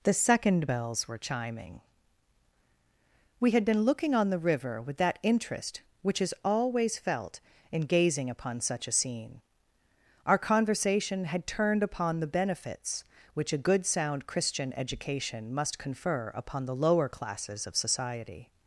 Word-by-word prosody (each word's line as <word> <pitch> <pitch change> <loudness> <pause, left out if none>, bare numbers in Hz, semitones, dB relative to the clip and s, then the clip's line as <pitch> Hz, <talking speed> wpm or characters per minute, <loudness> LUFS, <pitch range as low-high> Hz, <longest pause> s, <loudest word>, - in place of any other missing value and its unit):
The 200 - +5
second 195 -6 +5
bells 120 -4 -2
were 115 0 -9
chiming. 115 - -7 1.6
We 245 0 +6
had 235 -2 +4
been 220 -1 +3
looking 285 +4 +2
on 215 -4 +4
the 185 - +1
river 135 -9 -1
with 140 +4 -9
that 180 -1 +2
interest 225 +2 0 0.2
which 195 0 +1
is 185 - 0
always 230 +2 +2
felt - - -4 0.3
in 165 - -1
gazing 155 -5 +3
upon 120 0 -7
such 120 0 -2
a 125 - -9
scene. 120 +1 0 0.8
Our 195 +2 +6
conversation 210 -2 +2
had 175 0 -4
turned 210 -1 +2
upon 170 -5 -1
the 160 - -2
benefits 180 +2 -3 0.3
which 150 +1 -2
a 155 - +1
good 185 +6 +3
sound 150 -8 0
Christian 140 -6 -1
education 130 -3 -5
must 150 +2 -2
confer 135 -3 -4
upon 130 +1 -7
the 130 0 -5
lower 160 +1 +4
classes 105 -1 -7
of - - -12
society. 120 -1 -1
160 Hz, 150 wpm, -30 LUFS, 125-195 Hz, 1.6 s, We